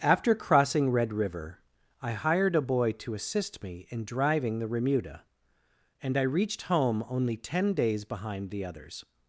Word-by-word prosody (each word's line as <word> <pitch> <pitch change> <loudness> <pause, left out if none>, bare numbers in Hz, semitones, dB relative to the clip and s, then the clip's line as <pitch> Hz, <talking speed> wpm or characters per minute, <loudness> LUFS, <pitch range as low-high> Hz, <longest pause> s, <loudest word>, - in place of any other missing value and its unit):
After 180 +9 +5
crossing 140 -8 +4
Red 120 -3 +1
River, 90 -6 -4 0.4
I 120 - -3
hired 170 - +2
a 160 - +5
boy 125 -4 +1
to 115 - -8
assist 195 - -3
me 90 -2 -11
in 115 -2 -6
driving 125 -1 0
the 115 - -3
remuda, 120 +3 -1 0.8
and 130 0 -2
I 135 - +3
reached 190 +11 0
home 125 -11 +1
only 125 -2 -1
ten 180 - -1
days 105 - 0
behind 100 -4 -7
the 100 0 -5
others. 85 -4 -11
120 Hz, 160 wpm, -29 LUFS, 110-150 Hz, 0.8 s, After